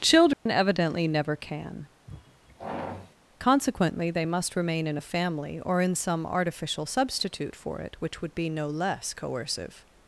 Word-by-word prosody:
Children 320 -7 +8
evidently 175 -5 +3
never 150 -1 +1
can; 150 0 -9 1.5
consequently 245 - +3
they 170 -1 0
must 175 +2 -1
remain 165 -2 0
in 150 -1 -2
a 145 - -4
family 165 -1 -3
or 180 0 +2
in 180 0 +3
some 170 -2 0
artificial 170 -4 -1
substitute 200 - -1
for - - -8
it - - -11
which 160 - -6
would 170 -3 -6
be 165 -1 -1
no 155 -2 -3
less 175 +6 -2
coercive. - - -5
170 Hz, 145 wpm, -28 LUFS, 155-185 Hz, 1.5 s, Children